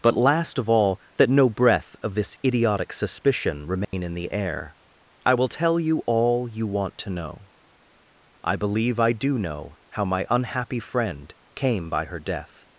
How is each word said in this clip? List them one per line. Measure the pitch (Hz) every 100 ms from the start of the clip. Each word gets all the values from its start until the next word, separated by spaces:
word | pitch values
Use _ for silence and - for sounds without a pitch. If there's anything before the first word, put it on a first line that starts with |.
"But | 117 107
last | 127 160 165 -
of | 107
all, | 113 101 95 - -
that | 127
no | 139 131
breath | 110 123 90 - -
of | 110
this | 98 98 -
idiotic | 135 120 113 101 90
suspicion | - 101 - 139 131 90 73 73
remain | 92 98 92
in | 87
the | 87 85
air, | 104 95 76 78 - _ _ _ _
I | -
will | 127 127
tell | - 165 170
you | 160 160 -
all | 113 120 123 123
you | 107 110
want | 101 95 -
to | -
know. | 87 80 - - _ _ _ _ _ _ _ _ _
I | 82
believe | 92 101 107 117 117
I | 117
do | 113 139 131
know | 87 76 73 - _
how | -
my | 95 92 -
unhappy | 123 120 127 123 123
friend | - 127 110 73 71 - _
came | - 135 107 82
by | 78 80
her | 87
death. | 78 76 76 - _